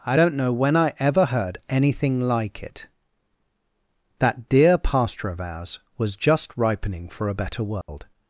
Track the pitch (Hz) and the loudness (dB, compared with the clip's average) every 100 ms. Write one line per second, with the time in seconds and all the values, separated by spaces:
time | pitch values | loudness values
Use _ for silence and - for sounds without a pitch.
0 | - 139 170 139 127 120 139 160 160 - | 0 2 2 2 -2 2 2 2 0 0
1 | 139 143 151 123 92 90 - 135 143 139 | 0 2 2 0 -4 -8 -4 2 2 2
2 | 139 127 123 117 107 - - - - _ | -2 0 0 0 -2 -8 -16 -16 -18 _
3 | _ _ _ _ _ _ _ _ _ _ | _ _ _ _ _ _ _ _ _ _
4 | _ _ 123 123 - 131 160 175 - 135 | _ _ 0 0 2 6 6 4 2 0
5 | 113 - 101 87 87 82 87 - _ - | 0 -4 -8 -6 -10 -8 -8 -8 _ -4
6 | 110 - 147 156 - - 113 107 104 87 | -4 0 2 2 0 -2 0 0 -4 -6
7 | 85 - 104 101 92 - 104 104 - 73 | -12 -6 -4 -4 -6 -6 -6 -6 -10 -16
8 | - _ | -16 _